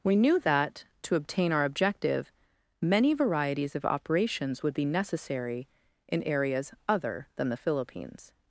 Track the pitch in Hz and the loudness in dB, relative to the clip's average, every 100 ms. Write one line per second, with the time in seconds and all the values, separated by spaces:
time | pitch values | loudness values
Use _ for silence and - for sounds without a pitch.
0 | 190 202 254 349 165 143 147 - - _ | 4 4 6 4 4 2 2 -4 -20 _
1 | - 170 151 - 175 151 143 139 190 202 | -2 -2 0 0 2 2 0 2 0 0
2 | 147 135 139 _ _ _ _ _ 165 202 | -2 -2 -4 _ _ _ _ _ 0 4
3 | 269 294 262 156 143 143 143 147 - 147 | 4 2 2 2 0 -2 -4 -2 -2 -2
4 | - 160 226 - 135 127 151 143 143 170 | 0 0 0 -2 -4 -2 -4 -2 -2 -2
5 | 202 160 - 135 120 120 131 _ _ _ | -2 -6 -4 -6 -4 -6 -10 _ _ _
6 | - 165 151 143 139 131 139 - - 208 | -6 -4 -2 -2 0 -2 -4 -8 -2 0
7 | 127 95 - - 135 120 - 147 120 - | -2 -8 -10 -4 -4 -2 -2 -2 -4 -10
8 | 65 - - _ _ | -12 -14 -20 _ _